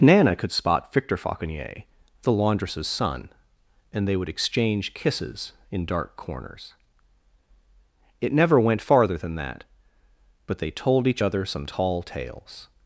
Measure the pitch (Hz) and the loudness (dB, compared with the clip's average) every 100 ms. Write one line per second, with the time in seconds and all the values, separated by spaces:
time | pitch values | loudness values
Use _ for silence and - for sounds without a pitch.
0 | 139 202 139 87 - - 90 78 - 139 | 8 8 6 2 -4 -2 0 0 0 -4
1 | - 95 - - 82 78 - - - _ | -2 -4 -4 -6 -6 -6 -10 -14 -20 _
2 | _ _ - 104 104 101 92 - 80 - | _ _ 0 4 4 2 -2 -6 -6 -4
3 | 104 64 - _ _ _ _ _ _ 107 | -4 -4 -12 _ _ _ _ _ _ -4
4 | 98 95 85 - - - 113 104 - - | 0 0 -2 -4 -2 0 0 0 -4 -4
5 | 160 - - - - _ _ 95 85 87 | -4 -2 -8 -10 -16 _ _ -6 -4 -4
6 | - - - 67 - - - _ _ _ | -6 -12 -10 -10 -12 -16 -20 _ _ _
7 | _ _ _ _ _ _ _ _ _ _ | _ _ _ _ _ _ _ _ _ _
8 | _ _ 123 147 170 143 113 110 - 135 | _ _ 0 2 4 6 4 2 4 4
9 | 107 85 85 82 67 - - _ _ _ | 6 0 -6 -6 -6 -10 -18 _ _ _
10 | _ _ _ _ - - 78 - - 131 | _ _ _ _ -8 -6 -6 -4 0 2
11 | 127 123 101 98 92 73 71 - 92 87 | 2 0 -2 -2 -4 -8 -8 -4 -2 -2
12 | - - 62 - - - - _ | -6 -10 -10 -12 -18 -20 -20 _